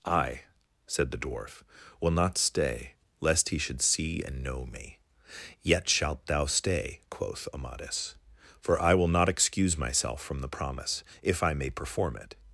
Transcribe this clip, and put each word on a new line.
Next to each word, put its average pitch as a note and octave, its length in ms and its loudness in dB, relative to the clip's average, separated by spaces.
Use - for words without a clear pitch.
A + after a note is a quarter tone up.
I, C#2 360 0
said - 240 0
the B1+ 60 -6
dwarf, A#1 460 -8
will E2 120 2
not F2 260 2
stay, B1 560 0
lest D#2+ 300 4
he D#2 80 -2
should B1 240 -4
see D#2+ 420 0
and C2 180 -8
know C2 240 -6
me. - 340 -14
Yet E2+ 260 2
shalt - 380 0
thou D2 200 2
stay, - 640 -2
quoth - 440 -6
Amadis, - 640 -8
for - 200 4
I E2+ 140 6
will F2+ 140 6
not F2 220 6
excuse F2+ 480 2
myself A#1+ 440 -2
from D2 180 -6
the C2 80 -6
promise, - 560 -6
if F2 220 0
I D#2+ 100 2
may C2+ 160 -2
perform D2 460 -4
it. - 200 -14